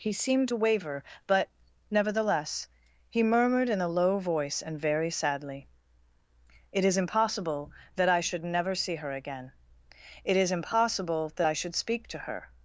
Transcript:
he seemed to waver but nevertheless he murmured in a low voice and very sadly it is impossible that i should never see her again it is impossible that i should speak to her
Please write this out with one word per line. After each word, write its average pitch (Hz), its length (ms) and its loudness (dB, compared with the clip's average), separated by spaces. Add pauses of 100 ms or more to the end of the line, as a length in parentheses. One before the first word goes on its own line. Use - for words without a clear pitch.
he 214 100 -2
seemed 262 360 2
to 240 80 -2
waver 190 480 0 (220)
but 190 240 2 (400)
nevertheless 208 760 0 (420)
he 226 120 2
murmured 247 460 4
in 196 140 0
a 175 80 0
low 180 280 2
voice 160 440 -2
and 160 180 -8
very 156 300 0
sadly 143 580 -4 (1040)
it 190 140 2
is 185 100 4
impossible 180 760 0 (260)
that 180 120 4
i 175 140 4
should 165 200 -4
never 175 320 -2
see 180 220 -4
her 151 160 -6
again 135 400 -8 (720)
it 190 140 2
is 185 140 2
impossible 170 840 0
that 165 120 2
i 156 100 2
should 175 200 -6
speak 233 340 -4
to 156 100 -10
her 110 320 -10 (140)